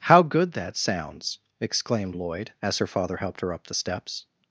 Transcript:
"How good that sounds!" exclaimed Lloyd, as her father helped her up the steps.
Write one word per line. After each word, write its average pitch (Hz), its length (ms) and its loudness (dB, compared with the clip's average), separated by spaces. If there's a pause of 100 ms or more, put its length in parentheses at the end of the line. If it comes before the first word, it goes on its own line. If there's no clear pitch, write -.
"How 175 180 10
good 160 300 0
that 92 240 -8
sounds!" 78 600 -4 (200)
exclaimed 104 580 -2
Lloyd, 87 360 -6 (100)
as 101 160 -2
her 101 80 2
father 90 320 -4
helped 92 240 -6
her 90 120 -2
up 82 140 -10
the - 80 -10
steps. - 540 -6 (240)